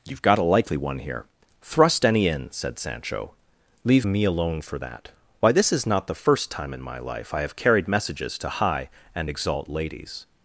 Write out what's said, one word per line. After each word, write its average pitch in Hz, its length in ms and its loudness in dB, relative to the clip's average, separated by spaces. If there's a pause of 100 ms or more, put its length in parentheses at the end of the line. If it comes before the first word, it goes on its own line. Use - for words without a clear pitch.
"You've 135 160 -12
got 104 180 6
a 98 40 2
likely 87 340 2
one 69 220 -4
here 64 260 -10 (360)
thrust - 440 4
any 110 220 4
in!" 69 240 -2
said - 280 -8
Sancho; 57 560 -8 (480)
"leave 123 220 4
me 101 220 2
alone 85 360 0
for 73 180 -10
that! 62 300 -12 (320)
Why, 113 120 6
this 190 200 2
is 139 140 -2
not 101 200 0
the 92 80 -4
first - 360 0
time 69 220 -8
in 64 80 -10
my 64 180 -10
life 60 360 -8
I 76 60 -2
have 73 160 -6
carried 107 320 4
messages 98 500 -2
to - 100 -6
high 76 400 -2 (260)
and 82 140 -4
exalt 73 420 -4
ladies." 76 580 -8 (180)